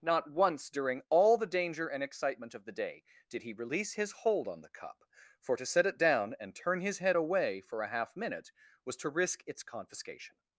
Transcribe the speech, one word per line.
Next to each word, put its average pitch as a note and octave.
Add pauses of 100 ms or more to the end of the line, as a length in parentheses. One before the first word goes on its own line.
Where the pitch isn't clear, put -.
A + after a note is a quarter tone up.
Not D#3+
once E3
during C3
all G#3
the A3
danger E3
and C#3
excitement C3
of G2+
the A2
day F2+ (260)
did A#2+
he A2+
release A#2+
his G#3
hold F#3+
on E2+
the D#2
cup, - (360)
for -
to B2+
set F3
it F#3
down B2+
and G2
turn F3+
his G3
head F3+
away D#3
for A2
a G#2
half A#2
minute E3+ (360)
was B2+
to D3+
risk E3+
its -
confiscation. - (200)